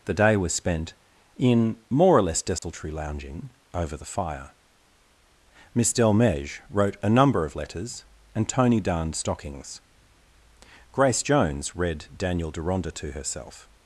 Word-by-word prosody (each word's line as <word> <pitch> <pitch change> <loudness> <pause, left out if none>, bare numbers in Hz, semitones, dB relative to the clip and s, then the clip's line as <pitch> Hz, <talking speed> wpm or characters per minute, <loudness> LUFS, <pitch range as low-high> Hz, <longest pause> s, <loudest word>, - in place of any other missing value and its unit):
The - - -2
day 105 +1 +6
was 90 -4 0
spent 80 -2 -2 0.4
in 115 -3 +3
more 175 +9 +7
or - - +7
less 80 -4 0
desultory 75 - -6
lounging 75 - -10 0.2
over 85 -3 -5
the - - -17
fire. - - -7 1.2
Miss 120 -1 +4
Delmege 105 - +3
wrote 100 -1 0
a 100 - 0
number 130 - +5
of 75 - -9
letters - - -9 0.3
and 110 - -1
Tony 120 -4 +3
darned 80 -4 -3
stockings. 70 -2 -7 1.1
Grace 135 -3 +3
Jones 80 - +1
read 85 -2 -4
"Daniel 90 -4 -3
Deronda" 85 0 -4
to 75 - -9
herself. 70 -5 -8
90 Hz, 135 wpm, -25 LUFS, 80-115 Hz, 1.2 s, more